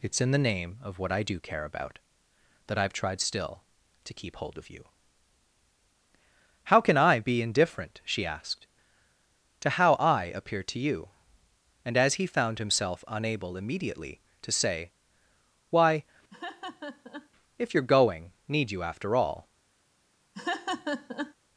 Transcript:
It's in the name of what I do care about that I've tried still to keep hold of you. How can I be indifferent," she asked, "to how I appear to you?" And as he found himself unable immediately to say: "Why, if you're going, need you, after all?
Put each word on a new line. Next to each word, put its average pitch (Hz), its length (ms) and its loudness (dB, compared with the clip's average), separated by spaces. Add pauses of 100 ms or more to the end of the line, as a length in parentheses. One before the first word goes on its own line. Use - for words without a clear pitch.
It's - 200 -2
in 127 100 2
the 139 80 2
name 98 420 -2
of 104 160 -12
what 92 140 -2
I 98 100 0
do 101 180 -4
care 76 260 -8
about 71 340 -10 (680)
that 104 100 -4
I've 98 160 0
tried 95 280 -4
still - 400 -4 (440)
to - 80 -14
keep - 240 -14
hold - 200 -10
of - 120 -16
you. - 160 -18 (1800)
How 220 160 8
can 175 160 4
I 147 220 6
be 120 220 2
indifferent," 113 640 0
she - 200 -2
asked, - 400 -8 (920)
"to 143 120 -2
how 175 240 4
I 139 300 2 (100)
appear 98 280 -8
to - 160 -8
you?" 123 300 -4 (760)
And 120 140 -2
as 131 180 4
he 185 120 -2
found 113 320 0
himself 104 480 -2
unable 107 500 -6
immediately 101 640 -8 (200)
to - 100 -8
say: 85 400 0 (760)
"Why, 160 340 4 (1500)
if - 160 -4
you're 151 100 4
going, 110 500 4 (140)
need 139 240 0
you, 92 120 -4
after 101 340 -4
all? 98 320 -2 (2000)